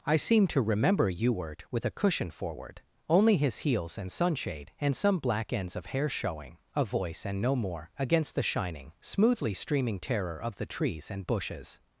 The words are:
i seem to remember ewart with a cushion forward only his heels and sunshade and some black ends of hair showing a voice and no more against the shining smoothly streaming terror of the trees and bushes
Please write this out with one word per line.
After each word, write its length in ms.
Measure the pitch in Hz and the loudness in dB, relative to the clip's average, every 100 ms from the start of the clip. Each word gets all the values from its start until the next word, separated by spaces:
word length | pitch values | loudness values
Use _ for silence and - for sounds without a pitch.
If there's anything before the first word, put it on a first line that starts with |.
i 100 | - | 2
seem 320 | 160 - 226 196 | 2 6 4 4
to 140 | 143 | 4
remember 480 | 107 104 139 196 104 | 2 4 4 4 2
ewart 540 | 87 120 95 80 78 - | 2 0 2 -4 -8 -6
with 160 | 117 | -4
a 60 | 110 | -4
cushion 400 | - 202 - 90 | 0 0 2 -2
forward 500 | - 90 73 65 - _ _ - | -4 -6 -6 -10 -14 _ _ 2
only 300 | 175 220 185 | 4 6 4
his 220 | 139 - | 2 0
heels 380 | 151 113 85 - | 0 0 -2 -6
and 120 | 95 | -4
sunshade 600 | - 175 151 107 73 71 _ | 0 0 0 -4 -6 -10 _
and 160 | 143 | -2
some 240 | 139 202 185 | 2 0 2
black 340 | 127 107 113 | 0 0 -2
ends 220 | 107 92 | -4 -2
of 120 | 95 - | -6 -4
hair 220 | 131 147 | -2 -2
showing 480 | - 95 78 67 82 _ | -2 -4 -4 -10 -16 _
a 80 | - | -2
voice 420 | 113 110 87 82 | 0 0 0 -4
and 160 | - 98 | -4 0
no 140 | 117 | 0
more 360 | 139 98 82 80 - | 0 0 -4 -10 -6
against 340 | 131 165 156 | 2 2 2
the 80 | - | 0
shining 520 | - - 90 78 67 - | 0 0 -2 -6 -12 -10
smoothly 520 | - - 226 247 123 | -4 2 4 4 0
streaming 460 | 95 - 147 123 98 | -2 -2 0 0 -2
terror 420 | - 117 90 80 | -2 -2 -2 -4
of 140 | 117 | -6
the 100 | - | -6
trees 460 | 113 - 151 80 - | -6 -2 -2 -2 -6
and 160 | 98 92 | -8 -2
bushes 540 | 107 - 76 65 - _ _ | -2 -2 -6 -10 -12 _ _